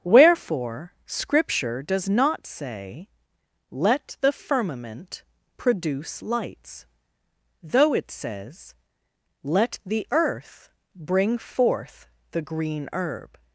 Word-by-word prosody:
Wherefore 175 - +6
Scripture 135 - 0
does 190 +4 -2
not 265 +10 +2
say: 125 - -9 0.6
"Let 280 - 0
the 275 0 +5
firmament 170 - -4 0.3
produce 165 - -2
lights," 220 - -6 0.8
though 270 - +4
it - - -1
says: 100 - -10 0.7
"Let 190 - +1
the 215 +2 -2
earth 325 +2 -1 0.3
bring 190 +7 +1
forth 245 +1 -1 0.2
the 165 - -2
green 155 -2 -4
herb." 180 -2 -6
180 Hz, 95 wpm, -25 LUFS, -, 0.8 s, Wherefore